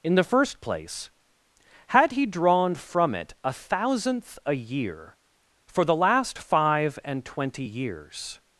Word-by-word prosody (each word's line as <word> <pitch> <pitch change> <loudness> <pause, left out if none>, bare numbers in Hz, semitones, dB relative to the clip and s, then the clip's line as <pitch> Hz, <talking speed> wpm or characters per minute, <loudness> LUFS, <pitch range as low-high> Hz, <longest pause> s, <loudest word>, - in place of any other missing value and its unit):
In 170 +3 +2
the 185 - +7
first 255 - +2
place, - - -7 0.8
had 325 - +6
he 275 +2 +1
drawn 180 -2 +3
from 170 0 0
it - - -9
a 130 - -1
thousandth 245 - -2
a 145 - 0
year 115 - -7 0.5
for 180 - +1
the 165 -1 +3
last 230 +9 +3
five 150 -1 +2
and 135 -3 -6
twenty 135 -2 -6
years? 110 - -8
165 Hz, 140 wpm, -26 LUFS, 135-190 Hz, 0.8 s, the